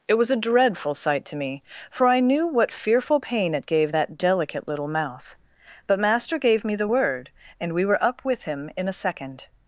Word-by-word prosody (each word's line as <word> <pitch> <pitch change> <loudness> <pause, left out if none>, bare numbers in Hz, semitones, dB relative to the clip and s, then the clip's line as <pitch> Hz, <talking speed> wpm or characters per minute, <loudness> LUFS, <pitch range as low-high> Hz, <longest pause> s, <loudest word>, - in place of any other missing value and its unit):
It 215 - +4
was 235 +3 +3
a - - +4
dreadful 230 - +2
sight 145 -1 +1
to - - -9
me, 140 -1 -6 0.3
for 255 - +3
I 250 0 +5
knew 280 +6 +3
what 240 -9 +1
fearful 245 +7 +1
pain 215 - -2
it 145 - -3
gave 155 -1 +1
that 155 0 -2
delicate 180 -5 -1
little 145 -1 -5
mouth; 155 -5 -5 0.5
but 195 0 +2
master 230 +10 +2
gave 230 -6 +2
me 210 -1 -2
the 210 0 -2
word, 210 - -1 0.3
and 170 -1 -4
we 180 +2 +1
were 205 0 +2
up 245 - 0
with 255 -3 -2
him 150 0 -8
in 185 +1 -4
a - - -2
second. 135 -9 -3
195 Hz, 210 wpm, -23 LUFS, 150-240 Hz, 0.5 s, I